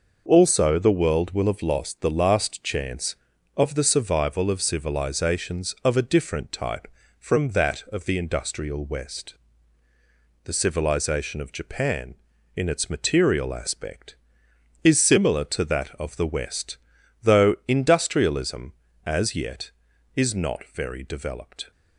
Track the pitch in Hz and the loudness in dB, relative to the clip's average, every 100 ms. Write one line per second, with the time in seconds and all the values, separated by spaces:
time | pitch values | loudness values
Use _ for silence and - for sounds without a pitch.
0 | _ _ - 165 180 - 78 80 107 92 | _ _ 6 6 8 6 4 4 4 4
1 | 82 80 87 95 101 98 82 71 - - | 4 4 0 0 0 0 -2 -2 -4 -4
2 | 82 80 90 104 - - - 76 67 62 | -2 2 4 4 0 -8 -6 -6 -6 -8
3 | - - _ _ _ - 139 147 143 147 | -8 -10 _ _ _ -2 0 0 0 0
4 | 113 80 73 92 95 95 - 82 76 73 | 2 0 0 0 -2 -2 -2 -4 -4 -4
5 | 69 69 85 90 - 90 92 - 131 123 | -4 -2 -2 -2 -4 -8 -8 -2 0 0
6 | 123 165 - 76 65 - 58 57 - _ | 2 0 0 -8 -8 -8 -8 -8 -12 _
7 | _ _ - 139 143 98 73 71 - 101 | _ _ 0 0 2 0 0 -2 -8 -8
8 | - 92 85 73 - - 76 73 71 73 | -2 -2 -2 -4 -4 -8 -6 -6 -6 -8
9 | 64 - - - _ _ _ _ _ _ | -8 -14 -16 -20 _ _ _ _ _ _
10 | _ _ _ _ - - 98 82 78 73 | _ _ _ _ -8 -2 0 0 0 0
11 | - 76 - 76 69 - - - 139 78 | 0 -4 -4 -10 -10 -12 -12 -4 -2 -2
12 | 62 - _ _ _ - 90 73 - 78 | -8 -18 _ _ _ -6 -4 -4 -6 -4
13 | - 160 170 76 65 62 - - 50 - | 0 2 2 0 -4 -8 -8 -10 -10 -14
14 | - _ _ _ _ _ _ _ 165 151 | -20 _ _ _ _ _ _ _ 2 4
15 | - 180 190 76 73 - 82 76 67 - | 6 6 6 2 -2 -4 -2 -2 -2 -10
16 | 76 - 82 76 60 - - - _ _ | -10 -4 -4 -4 -6 -10 -10 -16 _ _
17 | _ _ 110 104 101 - - 131 135 165 | _ _ 4 6 6 2 0 0 4 2
18 | - 156 92 71 64 60 64 _ _ _ | 2 0 2 0 -6 -10 -14 _ _ _
19 | - 78 107 85 60 - - _ _ _ | -4 -2 -2 -4 -8 -10 -18 _ _ _
20 | _ - 127 101 78 - - - 65 65 | _ -2 -2 -2 -4 -6 -12 -8 -8 -8
21 | 65 73 76 60 - - - _ _ | -10 -8 -8 -10 -16 -18 -18 _ _